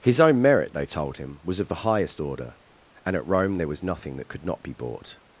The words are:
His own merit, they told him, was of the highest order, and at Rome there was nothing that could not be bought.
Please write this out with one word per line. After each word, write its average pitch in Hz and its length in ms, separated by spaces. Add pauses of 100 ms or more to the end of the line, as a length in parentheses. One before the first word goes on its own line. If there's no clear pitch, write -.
His 123 180
own 156 220
merit, 127 320
they 71 140
told 71 300
him, 71 260
was 90 160
of 92 80
the - 180
highest 107 340
order, 65 360 (500)
and 92 100
at 65 100
Rome 95 300
there 85 120
was 76 160
nothing 78 340
that - 120
could 69 140
not 85 200
be 65 100
bought. 58 460 (200)